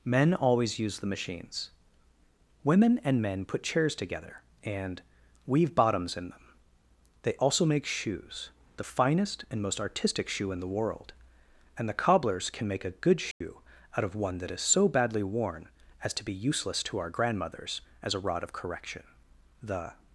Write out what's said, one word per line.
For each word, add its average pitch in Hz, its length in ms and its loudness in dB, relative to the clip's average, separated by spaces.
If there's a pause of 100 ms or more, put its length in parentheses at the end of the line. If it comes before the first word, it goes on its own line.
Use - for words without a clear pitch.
Men 135 300 4
always 123 460 2
use 107 200 -4
the - 80 -8
machines. - 640 -8 (920)
Women 220 400 6
and 135 160 4
men 98 240 -2
put - 180 -4
chairs 160 320 0
together - 460 -8 (240)
and 95 380 -4 (440)
weave 147 300 2
bottoms 104 400 4
in 90 140 -8
them. - 260 -18 (720)
They 117 100 0
also 139 320 4
make 147 200 2
shoes, - 640 -6 (260)
the - 80 -10
finest 151 680 0
and 110 120 -4
most 98 180 -2
artistic - 480 -2
shoe 98 240 -2
in 90 80 -4
the 90 80 -6
world, 98 460 -4 (640)
and 113 100 -2
the - 120 -4
cobblers 131 500 2
can - 180 -4
make 98 160 -4
a 92 60 -2
good - 320 2
shoe - 400 -10 (340)
out 110 80 0
of 95 100 -4
one 98 240 -2
that 90 120 -6
is 90 100 -8
so - 260 6
badly 120 360 2
worn 95 480 -4 (340)
as 104 80 -2
to - 120 -6
be 107 80 -4
useless 98 500 -2
to - 160 -4
our 85 100 -4
grandmothers 101 720 -2 (220)
as 101 120 -2
a 98 60 -2
rod 87 220 -2
of - 100 -10
correction. - 520 -10 (580)
The 92 340 -6 (200)